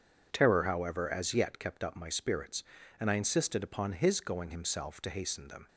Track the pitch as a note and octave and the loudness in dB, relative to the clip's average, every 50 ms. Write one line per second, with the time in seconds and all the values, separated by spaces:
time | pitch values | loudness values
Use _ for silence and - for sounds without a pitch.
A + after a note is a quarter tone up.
0 | _ _ _ _ _ _ - - C#3+ B2 G2+ F2 F2+ F#2+ F2+ F2 F2 F2 E2+ F2 | _ _ _ _ _ _ 4 6 8 8 8 6 4 2 0 -2 -2 -2 -2 -2
1 | E2+ D#2 - F2+ F2+ - - A#2+ G2 - - _ - F2+ - - - E2+ - E2 | -2 -2 -2 -2 -2 0 2 2 0 0 -2 _ -6 -6 -4 -4 -6 -6 -6 -8
2 | E2 E2 - - _ - G2+ D2 C#2 - - - - - - - - - - - | -8 -6 -6 -4 _ -2 -2 -2 -4 -6 -8 -10 -10 -10 -20 -20 -20 -20 -10 -2
3 | A2+ G#2+ G2+ G#2 G2+ - - E3+ D#3 - - G#2 - - - - G2+ G2+ F#2+ E2+ | 0 2 2 2 0 2 2 2 2 2 -2 -2 -4 -4 -4 -4 -4 -4 0 2
4 | - F#3 G3+ - - - F#2 F2+ F2 E2 D#2 E2+ E2+ - - - C#2+ - - - | 2 4 4 2 -2 -4 -4 -4 -4 -6 -8 -6 -4 -4 -4 -4 -6 -8 -10 -8
5 | - F#2+ E2+ G2 - - - - C#2+ C#2 - - - _ _ | -8 -6 -6 -4 -6 -6 -6 -8 -10 -14 -14 -16 -16 _ _